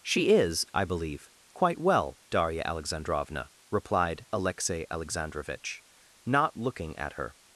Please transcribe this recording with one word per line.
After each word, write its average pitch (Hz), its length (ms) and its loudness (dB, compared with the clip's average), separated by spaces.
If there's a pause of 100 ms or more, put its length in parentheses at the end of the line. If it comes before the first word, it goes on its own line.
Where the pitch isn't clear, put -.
"She - 300 2
is, 98 420 4
I 98 120 2
believe, 82 460 -4 (220)
quite 175 240 2
well, 139 400 2 (120)
Darya 82 360 2
Alexandrovna," 76 840 -4 (180)
replied 87 640 0
Alexey 92 560 -2
Alexandrovitch, 78 960 -6 (420)
not 143 300 2
looking 110 420 -6
at 71 160 -6
her. 60 220 -8 (200)